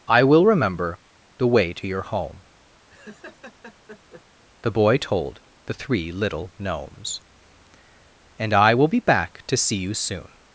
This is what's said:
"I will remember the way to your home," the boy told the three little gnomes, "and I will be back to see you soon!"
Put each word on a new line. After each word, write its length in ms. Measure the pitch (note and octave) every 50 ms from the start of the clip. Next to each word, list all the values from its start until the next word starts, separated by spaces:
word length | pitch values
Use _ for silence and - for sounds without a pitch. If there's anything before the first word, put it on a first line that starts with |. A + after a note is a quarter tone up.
| _
"I 160 | - A2+ A#2+ C3
will 220 | C3 D3 D#3+ F3+
remember 540 | A3 A3 E3 A2+ G2 F2+ E2+ F2+ E2+ F2 - _ _ _ _ _ _ _
the 100 | - B2+
way 260 | A#2+ A#2+ A2+ F#2 E2+ F2
to 120 | - -
your 180 | G2 F#2+ F#2+ F#2
home," 380 | - A2 G2 E2+ D2+ D2+ F2+ - _ _ _ _ _ _ _ _ _ - - - G#3+ G#3 _ - E4 _ _ - B3 _ _ - A#3 _ _ _ - G#3+ _ _ _ - E3+ _ _ _ _ _ _ _ _ -
the 80 | A#2
boy 260 | F#2+ A2 G#2 G#2 A#2+
told 440 | C#3+ - - G#2+ F2+ D2 C2 C2+ - _ _ _ _ _
the 80 | - -
three 360 | - - - B2+ G2 E2 E2+
little 400 | F2 F#2+ G#2+ G2 D#2 D#2 - - _
gnomes, 640 | - G2+ F#2+ E2+ D2+ C#2 - - - G#2 - - - _ _ _ _ _ _ _ _ _ _ - _ _ _ _ _ _ _ _ _ _ _ _ -
"and 120 | A2+ A2
I 220 | G#2 G2+ G#2 A2 A#2
will 140 | B2 C#3+
be 120 | D#3 G#3 A#3+
back 440 | - - C#3 G2 E2+ - _ - -
to 120 | - C#3+
see 200 | B2 - - A2+
you 160 | G2 F#2 F#2 G#2+
soon!" 340 | - - - G2+ E2 C#2+ - - _ _ _